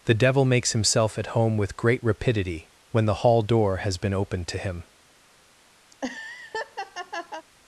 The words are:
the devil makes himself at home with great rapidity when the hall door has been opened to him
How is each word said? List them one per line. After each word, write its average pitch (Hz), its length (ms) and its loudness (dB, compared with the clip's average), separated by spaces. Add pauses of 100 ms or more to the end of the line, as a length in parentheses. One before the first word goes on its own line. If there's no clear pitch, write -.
the 113 100 4
devil 131 300 4
makes 123 260 2
himself 110 480 0
at - 180 -4
home 113 200 2
with 101 200 -2
great 120 260 2
rapidity 101 680 -2 (200)
when 113 140 2
the 104 100 2
hall 117 260 4
door 104 360 2
has 92 200 -4
been 98 160 -2
opened 95 360 -4
to - 80 -8
him 87 280 -8 (2750)